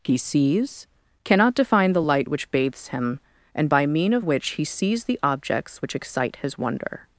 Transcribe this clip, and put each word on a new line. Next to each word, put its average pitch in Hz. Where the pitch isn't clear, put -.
He 127
sees, 151
cannot 214
define 196
the 175
light 143
which 147
bathes 135
him 123
and 151
by 143
mean 165
of 233
which 143
he -
sees 214
the -
objects 139
which -
excite -
his 135
wonder. -